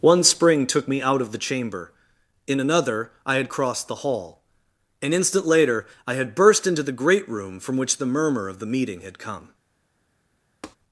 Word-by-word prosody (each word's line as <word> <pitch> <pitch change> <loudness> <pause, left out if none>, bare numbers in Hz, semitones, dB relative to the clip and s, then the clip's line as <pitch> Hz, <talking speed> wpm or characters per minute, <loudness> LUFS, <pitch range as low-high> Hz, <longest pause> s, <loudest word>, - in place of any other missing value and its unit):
One 175 +1 +6
spring 170 -4 +6
took 145 +2 -1
me 135 0 -2
out 135 +1 +1
of 120 -4 -5
the 115 - -7
chamber. 125 -5 -6 0.6
In 135 0 0
another 135 -6 0
I 135 0 +1
had 135 -2 -1
crossed 130 -4 -3
the - - -9
hall. - - -6 0.6
An 140 +3 -2
instant 185 +1 +1
later 150 -10 +3 0.2
I 125 - -2
had 130 0 -4
burst 200 +2 +6
into 170 -5 0
the 140 -2 -6
great 180 +11 +2
room 95 -4 -10
from 130 +8 -6
which 130 0 0
the 140 - -5
murmur 135 -6 -1
of 95 0 -13
the 110 +1 -9
meeting 125 -9 -4
had - - -17
come. - - -13
135 Hz, 185 wpm, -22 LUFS, 120-160 Hz, 0.6 s, One